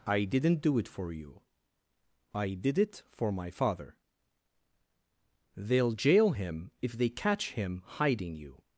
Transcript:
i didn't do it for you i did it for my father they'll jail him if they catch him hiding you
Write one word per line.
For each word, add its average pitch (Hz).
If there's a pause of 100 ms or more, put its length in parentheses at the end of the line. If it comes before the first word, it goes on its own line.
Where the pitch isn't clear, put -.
i 104
didn't 143
do 143
it 107
for 87
you 73 (920)
i 101
did 131
it 208
for 110
my 90
father 87 (1600)
they'll 120
jail 170
him 90 (100)
if 120
they 120
catch 202
him 92
hiding 113
you 76 (140)